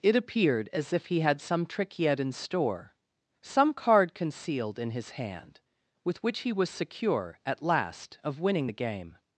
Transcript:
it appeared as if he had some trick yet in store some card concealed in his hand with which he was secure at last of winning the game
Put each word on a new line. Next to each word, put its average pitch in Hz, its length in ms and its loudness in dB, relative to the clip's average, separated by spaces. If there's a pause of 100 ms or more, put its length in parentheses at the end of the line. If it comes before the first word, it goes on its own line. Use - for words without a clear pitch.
it 214 120 6
appeared 165 580 2
as 151 200 -2
if 175 140 -2
he 175 120 0
had 147 200 4
some 170 260 0
trick - 340 -6
yet 147 200 2
in 135 120 -2
store 123 640 -4 (460)
some 294 320 4
card 202 400 4
concealed 135 640 -4
in 117 140 -2
his 113 200 -6
hand 98 480 -10 (440)
with 175 180 -4
which - 180 -2
he 247 140 -2
was 190 160 0
secure 131 760 -2
at - 180 -4
last 143 600 -2
of 143 160 -6
winning 175 280 0
the 117 80 -4
game 98 440 -6 (220)